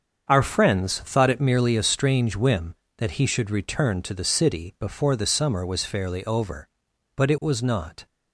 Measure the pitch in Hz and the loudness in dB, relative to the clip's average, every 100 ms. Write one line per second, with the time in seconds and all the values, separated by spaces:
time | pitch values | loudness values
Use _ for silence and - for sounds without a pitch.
0 | _ _ - 139 - - 208 95 92 - | _ _ 2 4 4 4 4 4 0 -4
1 | - 135 131 120 139 127 120 113 101 - | -2 2 2 2 2 2 2 2 0 0
2 | 139 131 117 98 131 98 85 - _ _ | 2 2 0 2 2 0 -4 -14 _ _
3 | 113 - 131 - 101 104 - - 135 92 | -4 0 0 0 -2 -2 -2 -2 0 0
4 | - 92 87 - 160 80 85 _ 101 - | -4 -6 -2 2 0 0 -10 _ -8 -2
5 | 143 127 101 - 151 95 90 92 - 101 | -2 0 0 0 0 -2 -2 -4 -4 -4
6 | 92 90 98 113 104 - - _ _ _ | -4 -6 -2 -2 -2 -8 -14 _ _ _
7 | _ - 135 147 156 120 127 110 78 - | _ -2 2 2 0 -2 0 -2 -4 -14
8 | - _ _ | -20 _ _